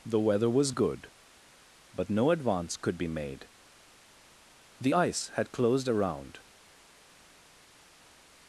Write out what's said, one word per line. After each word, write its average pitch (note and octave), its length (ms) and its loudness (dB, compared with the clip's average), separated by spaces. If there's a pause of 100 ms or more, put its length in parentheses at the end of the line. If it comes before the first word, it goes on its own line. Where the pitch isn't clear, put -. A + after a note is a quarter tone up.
The A2+ 160 0
weather G#2+ 300 4
was C3+ 220 2
good, F2 420 -2 (800)
but F#2 160 -4
no A2 220 2
advance A2+ 460 -2
could F2+ 220 -4
be F2 100 -2
made. D2 400 -8 (1300)
The C3+ 140 2
ice E3 420 0
had A2 180 -2
closed B2+ 340 2
around F2+ 540 -2 (2000)